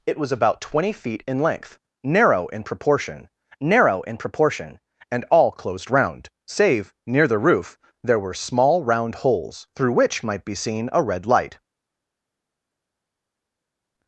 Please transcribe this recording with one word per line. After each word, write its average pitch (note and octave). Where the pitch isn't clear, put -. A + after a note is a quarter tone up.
It -
was C#3+
about A2+
twenty F#3
feet -
in C3
length, -
narrow C#3+
in G#2+
proportion G2+
narrow D3
in A#2
proportion, A2+
and A#2+
all D3+
closed F#2+
round, G2
save, C#3+
near C#3
the A2
roof, A#2
there A2+
were F#2
small C#3
round A#2
holes G#2+
through B2+
which -
might G#2
be G#2
seen A2+
a E3+
red F#2
light. G#2+